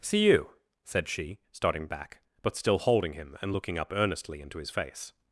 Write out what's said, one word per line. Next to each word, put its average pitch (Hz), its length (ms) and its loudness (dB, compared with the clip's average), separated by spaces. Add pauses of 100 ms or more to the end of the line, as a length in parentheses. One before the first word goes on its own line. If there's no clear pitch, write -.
'See 208 240 2
you!' 170 240 6 (340)
said - 240 0
she, 85 320 -8 (120)
starting 78 360 0
back, 73 340 -10 (200)
but - 160 -2
still 101 220 4
holding 98 340 2
him 73 280 -14
and 98 120 -4
looking 95 260 -4
up 78 140 -4
earnestly 95 480 -2
into 73 180 -14
his 76 120 -10
face. - 440 -8 (200)